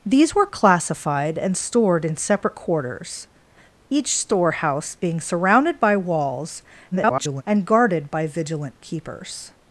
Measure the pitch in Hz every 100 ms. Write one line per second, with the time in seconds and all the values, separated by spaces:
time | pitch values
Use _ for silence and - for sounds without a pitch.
0 | 202 269 311 403 403 - 202 175 - 160
1 | 160 143 147 156 190 185 - 240 208 170
2 | 160 156 - 202 214 - - 160 127 107
3 | - - - _ _ _ _ _ _ 277
4 | - - - 202 175 - 156 139 - -
5 | 175 165 - 175 185 226 311 - 214 202
6 | 180 160 143 131 160 - _ - - 185
7 | 165 131 147 135 202 208 180 220 240 170
8 | 143 160 156 170 156 156 143 - - 160
9 | - - - - - _ _